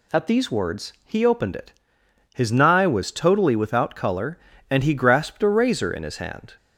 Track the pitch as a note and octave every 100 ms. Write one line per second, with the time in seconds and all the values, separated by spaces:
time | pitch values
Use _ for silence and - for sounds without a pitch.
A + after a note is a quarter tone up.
0 | _ D#3+ - A#3 B3+ A2 F2 F#2+ - _
1 | _ G#3+ A#3 A#3 G#2 E2+ - _ _ _
2 | _ _ _ - A#2 B2 D3+ F3+ F#3+ G#2+
3 | F2 - E3+ G#3 F3+ A2+ G#2+ A#2+ C#3+ -
4 | A2 F2+ B2 E3+ _ - _ C3+ C#3 C#3
5 | B2 C3 D#3+ - G#3 G#3 B3 F#3 F#2 F2
6 | D#2 - E2+ - - - _